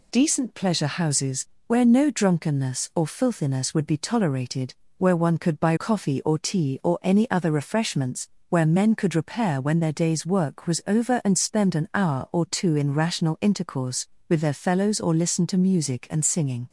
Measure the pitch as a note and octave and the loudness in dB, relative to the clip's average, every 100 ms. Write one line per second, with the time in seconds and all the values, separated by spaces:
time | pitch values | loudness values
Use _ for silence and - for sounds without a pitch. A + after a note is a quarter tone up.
0 | _ A#3 D4+ - B3 - F#3+ D#3 D3 - | _ 0 2 0 -4 -2 -2 0 -2 -2
1 | D#3+ C#3 C3+ C3 - - _ A#3 A#3+ A#3+ | -2 0 -2 -6 -10 -18 _ 4 6 6
2 | D4 - G3 E3+ D#3+ C#3 C3 B2+ - - | 4 2 2 2 0 -2 -2 -4 -4 -2
3 | D#3 - B3+ - C#3+ C3 B2+ D#3+ D3 D3+ | -4 0 -2 0 -2 -2 -2 -2 -2 -4
4 | - A#3 F3 C3 B2+ C3+ B2+ - - _ | -2 0 0 -2 -4 -6 -8 -10 -20 _
5 | F#3 E3+ E3+ D#3+ F3+ D3+ E3 E3 - G#3+ | 2 4 2 2 0 0 0 0 0 -2
6 | - C3+ - D#3 - G3 C#3+ C3+ E3+ E3+ | 0 -2 0 -2 0 -2 -2 -2 -2 -2
7 | F#3+ G3 A3+ F#3 E3 D3+ - A3 A3+ D3 | 2 2 4 0 0 -2 -2 -4 -2 -2
8 | B2+ - - - _ F3 D#3 F3 G#3+ G#3+ | -4 -6 -12 -18 _ 2 4 4 2 2
9 | F#3+ D#3+ - - G#3+ C3+ C3+ E3 D#3+ D3 | 0 -2 -4 -4 -2 0 0 0 0 0
10 | E3 D#3+ D#3+ G3 C#3+ - - E3 - G#3+ | -2 -2 -2 -2 -2 -4 -4 -4 0 -2
11 | A#3 B3 G3+ F#3 - G#3+ G3 D#3+ D#3 G3 | 0 0 2 0 0 0 0 0 -2 -2
12 | F3+ C3 - F3 E3 - F#3+ D3 C#3+ C#3+ | 0 -2 -2 -4 -2 -2 0 2 0 0
13 | E3 - D#3+ D#3+ G#3 F#3+ E3 C#3 B2+ C3 | 0 0 -2 0 0 0 -4 -4 -4 -6
14 | - - _ D#3+ D#3 C#3+ - F#3 G#3 G#3 | -10 -18 _ 0 0 -2 0 0 0 0
15 | F#3 D#3+ E3+ - E3+ F#3 F#3 F#3 D3 B2 | 0 0 0 0 0 2 2 2 0 -6
16 | - D#3+ - - C#3 B2 B2 | -4 -2 -2 -2 -2 -4 -8